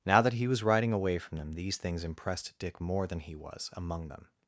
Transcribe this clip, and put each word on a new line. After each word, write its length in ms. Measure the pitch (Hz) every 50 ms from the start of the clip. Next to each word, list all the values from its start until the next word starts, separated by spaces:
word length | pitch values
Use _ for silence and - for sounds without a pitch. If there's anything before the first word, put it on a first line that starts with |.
| _
Now 160 | 95 98 110
that 120 | 117 123 120
he 140 | 117 123
was 160 | 123 131 110 107
riding 280 | 110 110 110 117 117
away 280 | 110 98 95 92 90 87
from 180 | - - 80
them, 160 | 76 76 76 78
these 240 | 82 90 95 92
things 260 | - - 90 85 82 85
impressed 540 | 82 78 - - 95 92 - - - _
Dick 240 | _ - 87 - -
more 240 | 85 87 92 98 95
than 140 | 90 87 85
he 160 | 73 82 80
was 340 | 76 76 - - - - - -
among 380 | 92 90 85 82 82 82 76
them. 200 | 67 - 85 _ _ _ _